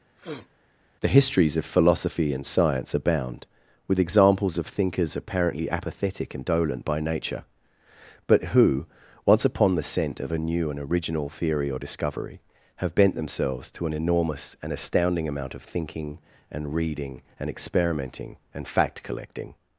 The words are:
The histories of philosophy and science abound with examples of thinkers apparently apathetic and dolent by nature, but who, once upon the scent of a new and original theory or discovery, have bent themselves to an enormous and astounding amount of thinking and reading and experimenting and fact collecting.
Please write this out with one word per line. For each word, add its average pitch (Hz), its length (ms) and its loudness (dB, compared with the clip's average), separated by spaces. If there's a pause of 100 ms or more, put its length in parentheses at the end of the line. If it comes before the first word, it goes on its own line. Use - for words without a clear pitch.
(1000)
The 90 60 -2
histories 82 480 4
of 78 80 0
philosophy 85 680 2
and 67 120 -6
science 73 480 0
abound 69 540 -2 (400)
with 95 120 2
examples 98 580 4
of 82 100 -4
thinkers 92 480 -2
apparently 87 540 -2
apathetic 85 640 -4
and 67 100 -8
dolent 76 400 0
by 76 160 -2
nature, - 460 -4 (840)
but 104 180 6
who, 85 400 4 (400)
once 107 200 6
upon 95 300 4
the 78 80 0
scent 78 360 0
of 67 120 -4
a 80 60 0
new 82 320 0
and 71 100 -6
original 78 500 -2
theory 73 420 -2
or 65 80 -4
discovery, 71 600 -6 (360)
have 85 180 -4
bent 98 200 6
themselves 69 560 -4
to 85 140 -6
an 78 80 -2
enormous 80 680 0
and 78 120 -6
astounding 87 540 0
amount 69 260 -6
of 67 80 -12
thinking 78 580 -6 (320)
and 73 220 -4
reading 73 480 -4 (180)
and 73 100 -4
experimenting 67 880 -2 (160)
and 73 140 -8
fact - 340 0
collecting. 57 520 -10 (240)